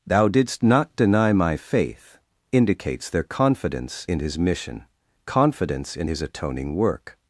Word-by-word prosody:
Thou 105 Hz, +3 st, +5 dB
didst 130 Hz, +1 st, +1 dB
not 125 Hz, +6 st, +4 dB
deny 110 Hz, -2 st, +4 dB
My 85 Hz, -6 st, +2 dB
faith," -, -, -3 dB, 0.3 s
indicates 100 Hz, -, +1 dB
their -, -, -1 dB
confidence 130 Hz, -, -2 dB
in 85 Hz, -4 st, -2 dB
His 75 Hz, +1 st, -5 dB
mission, 90 Hz, +1 st, -3 dB, 0.4 s
confidence 130 Hz, -, 0 dB
in 85 Hz, -2 st, -4 dB
His 80 Hz, 0 st, -4 dB
atoning 70 Hz, 0 st, -6 dB
work. 110 Hz, +3 st, -2 dB
95 Hz, 140 wpm, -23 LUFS, 75-120 Hz, 0.4 s, Thou